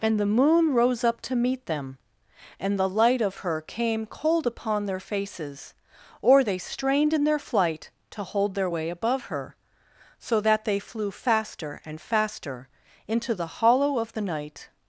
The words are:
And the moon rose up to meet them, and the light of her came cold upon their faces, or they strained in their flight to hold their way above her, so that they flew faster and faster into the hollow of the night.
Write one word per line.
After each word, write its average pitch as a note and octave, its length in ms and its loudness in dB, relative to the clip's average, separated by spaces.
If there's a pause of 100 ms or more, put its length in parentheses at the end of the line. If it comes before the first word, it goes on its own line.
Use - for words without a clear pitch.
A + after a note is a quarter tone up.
And A3 180 2
the G#3 60 2
moon D4 480 4
rose A#3+ 300 2
up A#3 180 0
to - 140 -6
meet B3+ 320 -2
them, C#3 320 -6 (600)
and G3 200 -2
the F#3+ 100 2
light A#3 320 4
of G3 160 0
her D#3+ 240 -2
came A3+ 440 -4
cold D#4+ 420 0
upon G#3+ 380 -2
their F#3+ 140 -2
faces, F#3+ 760 -8 (480)
or C4+ 220 6
they G3+ 140 0
strained C#4 560 0
in D4 100 2
their D4+ 160 2
flight F3 520 0 (200)
to G#3 120 -8
hold G3 320 -2
their F#3+ 140 0
way E3 220 -2
above A#3 360 -2
her, C#3 320 -8 (600)
so - 240 0
that G#3+ 240 2
they G3+ 140 0
flew G#3 320 -6
faster G#3+ 760 -4
and D#3 140 -8
faster D#3 680 -4 (380)
into A3+ 280 -2
the E3+ 120 -4
hollow C4 520 2
of A3 140 -6
the G#3+ 80 -4
night. D#3 480 -6 (200)